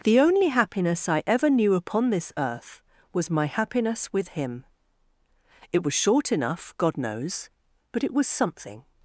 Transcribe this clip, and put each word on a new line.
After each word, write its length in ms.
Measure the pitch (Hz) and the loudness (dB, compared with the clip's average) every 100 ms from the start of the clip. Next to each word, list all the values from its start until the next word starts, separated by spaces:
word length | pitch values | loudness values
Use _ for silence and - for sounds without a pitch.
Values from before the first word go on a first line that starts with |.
The 160 | 220 233 | 6 6
only 280 | 311 381 359 | 6 4 2
happiness 600 | 254 214 - 175 170 - | 2 0 0 0 0 0
I 140 | 156 - | 0 2
ever 200 | 247 302 | 0 2
knew 280 | 262 208 | 4 4
upon 340 | 185 - 214 247 | 2 0 -2 0
this 240 | 190 - - | -2 -4 -6
earth 440 | 131 117 - - _ _ _ | -4 -6 -14 -20 _ _ _
was 180 | 175 165 | -6 -2
my 180 | 156 151 | -2 0
happiness 680 | - 220 247 226 226 - | -2 -2 -2 -2 -4 -4
with 160 | 196 190 | -6 -4
him. 340 | 170 131 123 - _ _ _ _ _ _ _ _ _ - | -6 -6 -8 -14 _ _ _ _ _ _ _ _ _ -4
It 100 | - | -2
was 100 | 151 | 0
short 380 | - 202 262 - | 0 2 2 2
enough, 420 | 156 123 170 - - | -2 -2 -4 -10 -2
God 200 | 165 151 | -2 0
knows, 540 | 120 107 151 - - _ _ _ _ | -6 -4 -8 -10 -14 _ _ _ _
but 120 | 233 | -4
it 100 | - | -2
was 140 | 277 - | 0 -2
something. 600 | - 214 - - 113 _ _ | -2 -4 -4 -18 -18 _ _